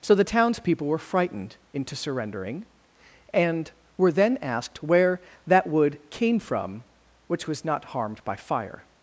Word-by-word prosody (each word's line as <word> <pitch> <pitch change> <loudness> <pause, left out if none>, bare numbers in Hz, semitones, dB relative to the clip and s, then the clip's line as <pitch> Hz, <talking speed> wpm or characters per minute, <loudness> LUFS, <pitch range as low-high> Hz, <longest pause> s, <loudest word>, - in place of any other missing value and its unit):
So 210 - +6
the 200 - +6
townspeople 210 -8 +2
were 160 +2 +1
frightened 160 - -2 0.2
into 140 0 -6
surrendering, 125 - -6 0.7
and 165 -2 +1 0.3
were 185 -2 +5
then 215 +7 +4
asked 120 -2 -5
where 180 +3 +4 0.2
that 185 +2 +6
wood 150 -1 +2
came 230 +3 +1
from 105 - -5 0.4
which 170 -1 -3
was 155 -2 -5
not 150 -3 -2
harmed 110 0 -6
by - - -4
fire. - - -6
160 Hz, 145 wpm, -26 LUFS, 135-185 Hz, 0.7 s, So